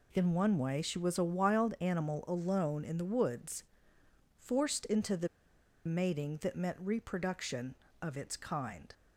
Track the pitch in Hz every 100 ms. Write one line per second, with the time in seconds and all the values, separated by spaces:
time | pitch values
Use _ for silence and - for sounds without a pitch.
0 | _ 190 180 170 208 180 131 139 165 175
1 | 175 170 170 180 196 220 226 - 180 175
2 | 151 151 - 175 175 190 156 151 151 165
3 | 175 247 170 120 - - - _ - -
4 | - _ _ _ - 247 294 - - 214
5 | 214 180 170 _ _ _ _ _ 165 165
6 | 185 147 147 151 185 160 180 - 185 226
7 | - 185 185 180 - 123 127 - - -
8 | 127 131 - - - 156 123 98 - -
9 | _